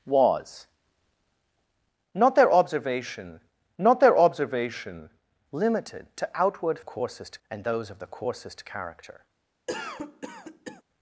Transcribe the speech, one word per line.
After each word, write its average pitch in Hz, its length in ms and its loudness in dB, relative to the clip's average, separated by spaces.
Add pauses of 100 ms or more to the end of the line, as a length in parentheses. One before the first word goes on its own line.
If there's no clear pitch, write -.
Was. 123 580 2 (1500)
not 240 180 6
their 262 180 6
observation 123 880 0 (400)
not 233 180 4
their 247 180 6
observation 120 920 0 (440)
limited 208 640 -4
to - 180 -6
outward 170 480 -2
coarsest, - 640 -8
and 104 140 -10
those 113 280 -4
of 101 100 -18
the 90 80 -12
coarsest - 560 -10
character? - 600 -14 (1800)